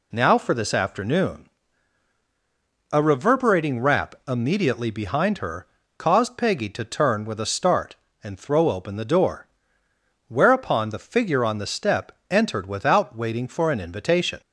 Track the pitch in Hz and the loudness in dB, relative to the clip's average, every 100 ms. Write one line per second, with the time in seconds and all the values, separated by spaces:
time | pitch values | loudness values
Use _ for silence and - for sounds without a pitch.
0 | _ 113 135 233 - 131 104 113 95 - | _ 0 4 4 2 -2 0 -2 -2 -4
1 | 101 170 135 - - _ _ _ _ _ | -2 0 -2 -6 -20 _ _ _ _ _
2 | _ _ _ _ _ _ _ _ _ 151 | _ _ _ _ _ _ _ _ _ 0
3 | 151 139 185 254 247 185 156 123 131 123 | 2 2 2 2 4 2 0 0 2 2
4 | 80 - - 123 120 202 151 117 120 104 | 0 -10 -6 -2 0 0 0 0 -4 -6
5 | 98 143 196 202 87 87 - _ _ _ | -4 -2 -2 -2 -6 -8 -14 _ _ _
6 | 160 196 240 - 233 165 104 - 113 - | 2 4 2 -2 -2 -2 -4 -6 -10 0
7 | 147 104 107 107 110 - 180 135 76 - | 0 0 -4 -6 -4 0 2 0 -2 -16
8 | _ _ 107 95 - 147 165 92 104 101 | _ _ -14 -12 -2 2 2 -2 -6 -8
9 | 113 170 139 80 - _ _ _ _ _ | 0 2 2 -2 -18 _ _ _ _ _
10 | _ _ _ 113 202 262 - 131 107 107 | _ _ _ 2 4 4 0 -2 -2 -6
11 | - 233 214 135 113 107 101 - 208 123 | -4 -2 0 0 0 -2 -6 -4 0 0
12 | - _ _ 190 226 107 95 98 139 190 | -4 _ _ 0 0 -4 -6 -2 2 2
13 | 196 113 113 113 123 - 160 123 85 95 | 0 -6 -4 -4 -6 -2 -2 -2 -6 -6
14 | - 175 175 - _ | 0 0 0 -8 _